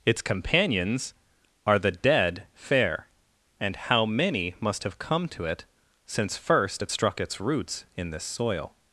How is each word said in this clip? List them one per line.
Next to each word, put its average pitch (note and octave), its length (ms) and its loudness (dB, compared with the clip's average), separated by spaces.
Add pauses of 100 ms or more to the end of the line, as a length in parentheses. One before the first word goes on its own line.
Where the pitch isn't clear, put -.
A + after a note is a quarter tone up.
Its - 160 4
companions A2+ 920 0 (540)
are G#2 120 6
the F#2+ 120 4
dead; F#2 540 2 (100)
fair A2 540 0 (520)
and G2 160 -2
how A#2 280 2
many A2 560 -2
must G#2+ 240 -2
have G2 140 -6
come E3+ 300 -2
to - 160 -8
it E2 200 -4 (420)
since - 300 -2
first G#2+ 460 2
it G#2 120 -4
struck - 300 0
its - 200 -6
roots A2+ 440 -4 (120)
in F2 140 -6
this D#2 140 -8
soil F#2+ 500 -4 (180)